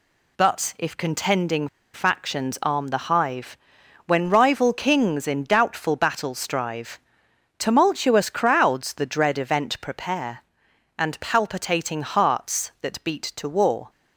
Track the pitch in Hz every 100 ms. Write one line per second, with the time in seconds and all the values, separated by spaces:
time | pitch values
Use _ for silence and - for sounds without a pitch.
0 | _ _ _ - - - - - 165 -
1 | 165 151 - 196 170 156 147 _ _ -
2 | 185 - - 143 131 131 147 147 139 131
3 | - 170 147 127 - - _ _ _ -
4 | - 170 175 208 254 220 247 240 262 294
5 | 214 147 147 139 139 208 233 - - 147
6 | 160 - 143 127 - 135 120 117 117 -
7 | _ _ _ _ _ _ - 240 381 349
8 | 262 220 - - 233 311 208 131 120 -
9 | 139 - 151 139 127 147 147 - - -
10 | - 180 123 117 _ _ _ _ _ -
11 | 160 - - 233 214 196 - 170 - 156
12 | 139 202 170 123 - - - _ 139 -
13 | 165 147 - - 147 170 190 117 - _
14 | _